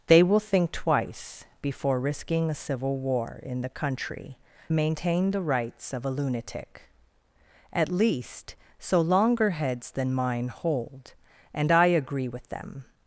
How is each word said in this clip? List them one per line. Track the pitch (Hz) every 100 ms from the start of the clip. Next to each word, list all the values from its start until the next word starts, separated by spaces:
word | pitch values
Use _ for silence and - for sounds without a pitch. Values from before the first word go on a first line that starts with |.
| -
They | 165
will | 180 208
think | - 190 170
twice | - - 135 101 - - - - _
before | 143 - 139 127
risking | 135 147 - 165 160
a |
civil | 151 - 127 135 135
war | 131 127 113 -
in | - 127
the | 127
country | - 139 131 - - - 131 _ _ -
maintain | 160 156 160 175 175 190
the | 196
rights | 170 127 120 - -
of | 127
a | 135
lunatic. | 131 139 120 - - - - - _ _ _ _ _ _ _ _
At | - 151
least | 180 226 131 - - - - - _
so | - 180
longer | 165 185 226 240 214
heads | 156 143 123 -
than | - 131
mine | 131 127 120 123
hold, | - 170 139 117 131 - - _ - _
and | - 151
I | 170 175
agree | 170 135 139 127
with | 123 _
them." | - - 139 127 _